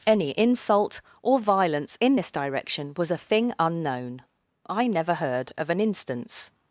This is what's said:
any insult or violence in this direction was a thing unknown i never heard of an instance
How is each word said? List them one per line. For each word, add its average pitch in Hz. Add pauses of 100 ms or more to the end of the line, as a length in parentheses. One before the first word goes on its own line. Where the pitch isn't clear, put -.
any 196
insult 220 (220)
or 262
violence 185
in 262
this 190
direction 143
was 170
a 165
thing 226
unknown 135 (460)
i 220
never 175
heard 131
of 151
an 175
instance 143 (200)